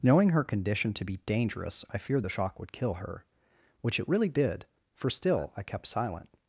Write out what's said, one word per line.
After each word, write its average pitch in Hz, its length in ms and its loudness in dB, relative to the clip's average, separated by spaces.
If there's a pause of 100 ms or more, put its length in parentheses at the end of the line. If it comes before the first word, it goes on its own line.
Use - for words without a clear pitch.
Knowing 170 280 8
her 156 120 4
condition 101 520 0
to 95 100 -6
be 95 120 -4 (100)
dangerous, 104 640 -2
I 113 60 -4
feared 131 240 0
the 95 80 -4
shock 95 320 -4
would 90 120 -12
kill 110 240 -4
her, 87 300 -10 (560)
which - 180 0
it - 100 -4
really 202 200 2
did, 127 380 0 (260)
for - 160 -4
still 131 480 0
I 98 80 -8
kept - 240 -8
silent. 104 480 -4 (140)